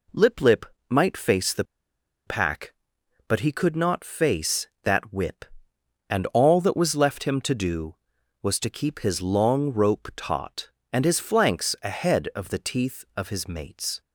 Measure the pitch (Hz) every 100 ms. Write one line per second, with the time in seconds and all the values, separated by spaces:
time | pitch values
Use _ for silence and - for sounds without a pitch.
0 | _ - 202 - 127 107 - _ _ 131
1 | 185 - - 95 - - 101 _ _ _
2 | _ _ _ - 85 73 - _ _ _
3 | _ _ _ 110 147 - 175 156 170 180
4 | - - 156 87 - - - _ 107 98
5 | 110 95 82 _ - - _ _ _ _
6 | _ 98 92 120 143 175 180 - 165 147
7 | 143 - - 135 - 123 92 82 80 -
8 | _ _ _ _ 101 - 117 - 147 -
9 | 104 87 92 101 110 135 147 113 104 104
10 | - - - 71 - - - _ _ 123
11 | 151 165 - 226 175 85 - - 101 -
12 | - 123 76 - 98 92 - 127 127 -
13 | - - 95 98 - 82 71 - - -
14 | _